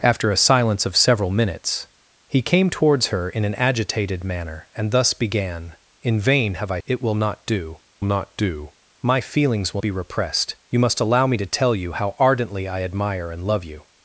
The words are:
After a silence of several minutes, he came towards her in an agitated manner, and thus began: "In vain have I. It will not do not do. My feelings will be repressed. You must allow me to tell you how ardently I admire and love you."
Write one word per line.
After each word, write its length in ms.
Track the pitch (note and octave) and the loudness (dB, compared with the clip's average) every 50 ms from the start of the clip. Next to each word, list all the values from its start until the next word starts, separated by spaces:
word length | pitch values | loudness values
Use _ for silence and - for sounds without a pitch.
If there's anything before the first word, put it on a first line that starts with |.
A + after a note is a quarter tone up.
| - | 2
After 280 | B2 A#2 - - G#2+ | 2 2 2 0 0
a 60 | G2 | 2
silence 500 | - - - C3+ B2+ A#2+ A2+ G#2 G2+ - | 2 4 4 4 4 4 2 2 0 -2
of 100 | G2 - | 0 0
several 320 | - - - B2 G#2 G2+ F2+ | 2 4 4 4 4 2 0
minutes, 560 | F#2+ G#2+ A#2 G2 E2 E2+ - - - - - _ _ _ _ _ _ _ _ | 2 2 2 0 -2 -4 -6 -6 -6 -6 -8 _ _ _ _ _ _ _ _
he 140 | _ - C3+ | _ -2 0
came 300 | A#2+ - - F#3 F#3+ F#3 | 2 2 2 4 4 2
towards 360 | - - D#3 D3+ D3 C3 - | 2 2 4 4 4 4 2
her 220 | - - F#2 F2 F2+ | -2 -2 -2 -2 -2
in 160 | - A2+ G#2+ | -2 -2 -2
an 80 | G#2 G#2 | -2 0
agitated 720 | - B2 C3 C3 A#2 G#2 - - A2+ G2+ F#2 F#2+ F2 F2+ | 0 0 0 2 0 -2 -2 -2 -2 -2 -2 -4 -4 -4
manner, 440 | F#2+ F2+ F2 E2+ E2 D#2 D#2+ - _ _ | -4 -4 -4 -6 -8 -10 -12 -14 _ _
and 140 | - A2 G#2+ | -4 -2 2
thus 240 | A2+ B2+ B2 - - | 2 2 2 2 0
began: 640 | - B2 G#2 A2 G#2+ G2 F2+ F2 E2+ E2+ E2 - _ _ _ _ _ | -2 -2 0 0 -2 -2 -2 -6 -8 -10 -12 -16 _ _ _ _ _
"In 180 | - B2+ A2+ G#2+ | -2 0 0 2
vain 360 | F#2+ C3 C#3 C#3 A#2 G#2 F#2 | 2 2 2 2 2 0 -2
have 160 | - A2 G2 | -4 -4 -4
I. 80 | F#2 F2 - | -4 -6 -2
It 160 | - B2+ A#2+ | -4 -4 -2
will 140 | - A2+ G#2+ | 0 0 0
not 320 | G#2+ G#2+ G#2+ - - _ | 0 0 -2 -4 -6 _
do 320 | - A2+ F#2+ E2 D#2+ D#2+ - _ _ _ _ G2+ | -2 -2 -2 -2 -6 -12 -16 _ _ _ _ -2
not 340 | G2+ G2+ G2 - - _ | 0 0 0 -2 -6 _
do. 340 | - A2 F#2+ D#2+ D2+ D2 D2 _ _ _ _ _ _ | -2 -2 -2 -2 -4 -10 -14 _ _ _ _ _ _
My 200 | - A#2+ B2+ C3 | 0 0 0 0
feelings 520 | - - - D3 D3 C3+ A#2 G#2 F#2+ - | -2 -2 0 2 2 2 2 0 -2 -2
will 100 | - G2+ | -4 -2
be 100 | G2+ G#2+ | -2 -2
repressed. 680 | F#2+ F#2 F2 _ - - F#2+ E2 - - - - - _ _ _ | -2 -4 -6 _ -4 -4 -4 -2 -2 -4 -4 -4 -8 _ _ _
You 120 | - A#2+ | 2 2
must 180 | B2 A#2 - - | 2 2 2 0
allow 260 | A#2 G#2+ A#2 B2 C3 | 0 2 4 2 4
me 120 | C3 B2+ | 2 0
to 100 | G#2+ G2+ | -2 -2
tell 260 | - - - C3+ B2 A#2 | -4 -2 0 2 2 2
you 200 | F#2+ F2+ F2 - | 0 -2 -6 -4
how 240 | - G#2 G2+ - - | -4 -4 -6 0 2
ardently 480 | C3+ C3 C3 A#2 A#2+ F#2 G2 G2 F#2+ | 2 4 4 2 -2 -4 -4 -6 -6
I 160 | F#2 F#2 F#2+ F#2 | -4 -4 -4 -4
admire 480 | F2+ F2+ G2 G2+ G#2 G2 F#2 E2+ E2+ | -4 -2 -2 -2 -2 -2 -4 -6 -6
and 140 | E2+ E2+ F2+ | -6 -6 -2
love 200 | G2+ G#2+ G2+ | 0 -2 -2
you." 200 | F2 D#2+ D2+ D2 - _ _ _ | -2 -8 -14 -16 -18 _ _ _